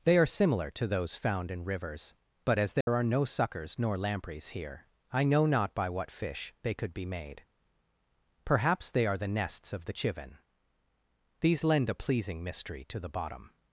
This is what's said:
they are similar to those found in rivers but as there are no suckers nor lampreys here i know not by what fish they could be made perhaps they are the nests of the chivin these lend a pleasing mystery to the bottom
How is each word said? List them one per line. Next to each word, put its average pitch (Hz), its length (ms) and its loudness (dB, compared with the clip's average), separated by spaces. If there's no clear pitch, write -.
they 175 140 8
are 165 80 8
similar 110 460 2
to - 160 -2
those 92 280 0
found 92 360 -2
in 90 120 -6
rivers 87 520 -6
but 120 140 4
as 104 160 2
there 123 220 2
are 120 80 2
no 120 200 2
suckers - 540 -2
nor 107 220 0
lampreys 95 500 -4
here - 380 -10
i 131 120 2
know 143 220 4
not 127 300 2
by 92 140 0
what 90 200 -4
fish - 440 -8
they 113 100 -2
could 90 200 -6
be 92 120 -6
made 82 380 -8
perhaps 147 480 2
they 120 140 2
are 98 120 2
the 98 100 -2
nests 101 460 -2
of 87 120 -8
the 107 80 -6
chivin 87 460 -4
these 165 240 2
lend 151 240 4
a 104 60 -2
pleasing 90 500 -2
mystery 76 400 -6
to - 160 -8
the 82 80 -8
bottom 78 420 -8